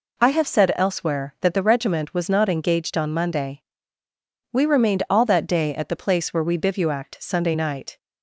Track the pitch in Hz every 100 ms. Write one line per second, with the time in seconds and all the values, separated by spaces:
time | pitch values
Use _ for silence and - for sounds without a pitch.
0 | _ _ 254 294 302 - 185 - 196 -
1 | 160 143 139 _ 185 190 196 240 208 165
2 | 151 180 170 196 208 165 165 170 160 170
3 | 151 160 175 156 139 143 _ _ _ _
4 | _ _ _ _ _ 247 302 285 226 190
5 | - 208 233 180 165 170 151 143 151 -
6 | - 175 - 165 160 170 190 190 160 139
7 | 139 - - 175 170 156 156 139 - -
8 | _ _